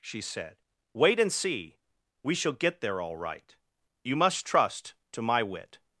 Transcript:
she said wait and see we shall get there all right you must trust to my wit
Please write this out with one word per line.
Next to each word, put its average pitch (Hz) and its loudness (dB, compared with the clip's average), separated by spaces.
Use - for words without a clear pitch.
she - -10
said 90 -10
wait 175 4
and 208 2
see 110 -4
we 147 0
shall 156 -2
get 170 -2
there 101 -2
all 85 -6
right 82 -8
you 127 -2
must 180 2
trust - 2
to 120 -6
my 117 4
wit 90 -8